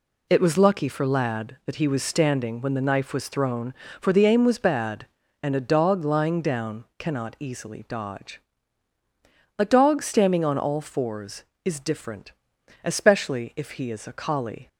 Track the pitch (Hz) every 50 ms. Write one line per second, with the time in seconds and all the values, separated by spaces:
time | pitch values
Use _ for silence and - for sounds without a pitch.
0 | _ _ _ _ _ _ 185 147 175 170 147 180 196 196 196 - 151 127 - -
1 | 143 135 139 135 127 117 110 110 110 113 - _ _ - 120 - 151 143 135 131
2 | - - - - 160 147 143 135 120 113 113 120 120 139 139 131 131 139 139 135
3 | 135 - - 135 - - - 139 139 131 120 120 117 123 127 - - - - -
4 | - 196 175 196 208 208 226 240 240 247 226 - - 185 151 120 113 110 107 104
5 | - _ _ _ _ _ _ _ - 143 135 135 131 - 156 156 160 185 202 185
6 | 151 147 151 151 151 160 170 170 147 160 131 117 113 110 107 113 120 _ _ _
7 | - 170 151 123 113 113 - _ 147 131 123 - - 107 107 113 104 _ 123 113
8 | 107 101 98 - - - - - _ _ _ _ _ _ _ _ _ _ _ _
9 | _ _ _ _ _ _ _ _ _ _ _ - 208 202 254 254 269 294 311 285
10 | - - - 233 196 185 180 170 160 147 143 139 - 143 147 151 147 - - 143
11 | 127 113 107 104 104 104 - - _ _ _ _ _ 190 160 139 135 - 151 -
12 | - 117 107 95 - - _ _ _ _ _ _ _ _ - _ - - - -
13 | - 220 202 - - - 139 123 117 113 _ - 139 - - - 135 120 113 107
14 | - 120 - - - - 151 139 123 110 - 131 127 _ _